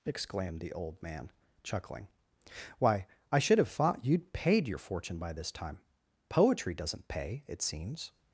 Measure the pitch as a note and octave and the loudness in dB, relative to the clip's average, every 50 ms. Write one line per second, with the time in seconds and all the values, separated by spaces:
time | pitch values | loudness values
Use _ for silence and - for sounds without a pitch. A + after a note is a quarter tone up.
0 | _ A#2+ - - - - - G2 F#2+ F2 E2 E2 E2+ E2 - F2 F2 D#2+ E2 - | _ -6 -4 -4 -8 -4 -4 -4 -4 -4 -4 -6 -8 -8 -6 -6 -6 -6 -8 -10
1 | - E2 D#2+ D#2 A#1 - _ _ _ _ _ _ _ - - G2 - - - G2+ | -10 -10 -8 -8 -10 -12 _ _ _ _ _ _ _ -6 -6 -6 -6 -8 -12 -12
2 | G2+ - _ _ _ _ _ _ _ - - - - - - _ C3 A2+ G#2+ G2 | -14 -16 _ _ _ _ _ _ _ -18 -16 -16 -16 -16 -2 _ 4 4 4 4
3 | F#2 _ - _ _ _ - C#3+ - - A3 A3+ D3+ - - - D#3+ E3+ - - | -2 _ -18 _ _ _ 2 2 6 6 6 6 6 2 2 2 2 2 2 2
4 | - C3 D#3 F3+ - _ - - - E3 G#3 A3+ D#3+ A#2 F2+ - - - G2 E2+ | 2 2 2 2 2 _ -10 0 4 4 4 4 2 0 -4 -6 -6 -6 -6 -6
5 | - - F2 E2 F2 E2 D#2+ D#2 D#2 - - - F2+ D#2 D2 - _ _ _ _ | -4 -6 -6 -6 -6 -6 -6 -6 -8 -8 -8 -8 -8 -8 -10 -12 _ _ _ _
6 | _ _ _ _ _ _ - D#3 G3 B3+ B3 - - - F2 F2 F2 - - - | _ _ _ _ _ _ 4 6 6 6 6 2 -2 -4 -4 -4 -4 -6 -6 -8
7 | - _ - - C#2 D#2 A2 C#3+ _ - - - - - - D2+ D#2+ G#2 D3 E3 | -10 _ -6 -4 -4 -4 -6 -8 _ -10 -8 -6 -6 -6 -4 -6 -6 -6 -8 -8
8 | - - _ _ _ _ | -10 -14 _ _ _ _